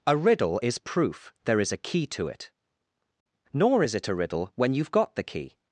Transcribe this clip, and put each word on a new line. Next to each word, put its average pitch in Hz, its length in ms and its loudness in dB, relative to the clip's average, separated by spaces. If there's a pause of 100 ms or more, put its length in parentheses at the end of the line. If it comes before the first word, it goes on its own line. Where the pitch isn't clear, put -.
A 147 100 4
riddle 151 440 2
is 120 180 -2
proof - 540 -4 (120)
there 113 140 4
is 101 140 0
a - 40 -4
key 165 300 -2
to 82 220 -6
it. - 220 -12 (1000)
Nor 214 300 4
is 110 140 0
it - 120 -4
a 101 60 -2
riddle 87 400 -2
when 127 220 0
you've 151 160 -4
got - 240 0
the 95 80 -4
key. 71 340 -10 (140)